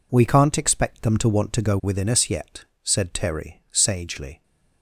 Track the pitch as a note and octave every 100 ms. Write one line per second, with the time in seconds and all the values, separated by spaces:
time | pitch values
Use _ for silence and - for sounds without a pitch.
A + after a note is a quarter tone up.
0 | _ B2 A#2 C#3 D3 - - - B2 -
1 | A#2+ G#2+ A#2+ G#2 G#2 - G#2+ G2 F#2+ G2
2 | G2 A#2 - F2 - - - _ - -
3 | F#2+ - F2+ D#2 D2+ - _ - - F#2
4 | E2+ - C2+ - _ _ _ _